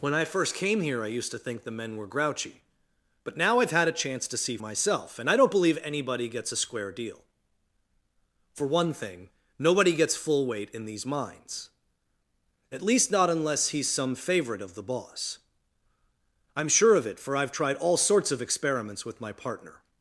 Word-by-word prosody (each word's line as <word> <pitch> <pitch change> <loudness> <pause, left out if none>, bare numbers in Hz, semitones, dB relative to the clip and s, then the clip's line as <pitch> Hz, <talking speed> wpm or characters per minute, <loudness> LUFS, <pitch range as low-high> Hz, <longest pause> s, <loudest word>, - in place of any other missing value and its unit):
"When 145 +1 0
I 160 +1 +2
first 185 +4 -1
came 205 +3 +1
here, 135 -9 -2
I 110 +2 -5
used 120 - -3
to - - -8
think 120 -2 -9
the - - -10
men 115 -1 -9
were 105 -1 -10
grouchy. 145 +7 -3 0.6
But - - -11
now 230 +3 +4
I've 245 - +3
had 170 +1 +4
a 165 - 0
chance 130 -3 -2
to 120 - -6
see 120 0 -1
myself, 110 - -2
and - - -1
I - - +6
don't 260 -2 +7
believe 170 -5 +3
anybody 130 -5 -4
gets 120 +2 -6
a - - -6
square 100 -1 -2
deal. 115 +2 -10 1.3
For 145 - -4
one 170 +2 +1
thing, 95 -7 -12 0.3
nobody 175 +3 +5
gets 160 0 +2
full 145 -3 0
weight 105 -5 -6
in 110 -1 -11
these 110 +1 -9
mines 135 -5 -7 1.0
at - - -10
least 230 +2 +4
not 185 -3 +5
unless 155 -3 +1
he's 145 -3 -1
some 130 -2 0
favourite 165 -3 -1
of 95 -4 -12
the 105 - -12
boss. 125 +4 -6 1.2
I'm 150 +1 -1
sure 210 +9 +8
of - - 0
it, - - -7
for 140 +1 -5
I've 140 -3 -1
tried 140 -3 -1
all 170 0 +2
sorts 200 -7 +4
of 125 -3 -3
experiments 120 -6 -2
with - - -12
my - - -9
partner. - - -11
140 Hz, 195 wpm, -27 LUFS, 120-170 Hz, 1.3 s, sure